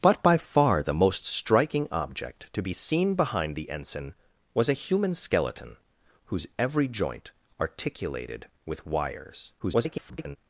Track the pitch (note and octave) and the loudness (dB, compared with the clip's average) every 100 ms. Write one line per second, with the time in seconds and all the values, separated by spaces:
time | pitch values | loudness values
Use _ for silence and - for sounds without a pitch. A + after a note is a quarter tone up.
0 | F3+ G#3 F3 E3+ - D3 C#3+ E2+ C#2+ D2+ | 6 6 4 4 4 4 4 4 2 4
1 | F#2+ - - - - A2 D#3 D3 D3 D#2+ | 4 4 -2 -2 4 4 4 -2 -2 -4
2 | D2 C2+ B1 - - - F#2+ F#2 - D#3 | -4 -8 -10 -14 -8 -6 -4 -2 0 2
3 | G3 F#3 D3+ F#2+ D#2 D2 D2+ D2+ C#2+ - | 2 0 0 0 -2 -4 -8 -6 -4 -6
4 | C#2 - _ _ _ A#2 A#2 C#3 - F#3+ | -8 -14 _ _ _ 0 2 0 0 0
5 | G3 E3+ - F2+ C2 - A#1+ - _ _ | 0 0 0 2 0 -6 -16 -18 _ _
6 | _ _ - F2+ - - B2+ D3+ C3+ A2 | _ _ -6 -6 -4 -2 -2 0 -2 -2
7 | D#2 A#1 - _ _ - D#2+ - D3+ - | -4 -4 -16 _ _ -4 -4 -2 -6 -4
8 | E2+ B1+ B1 A#1 - _ - D#2 D#2 D2+ | -6 -6 -8 -10 -12 _ -8 -8 -2 -2
9 | C#2+ - - - - _ F#2+ G#2 A#2+ - | -2 -6 -12 -14 -14 _ 0 0 0 -6
10 | - G2+ - - | -10 -12 -10 -12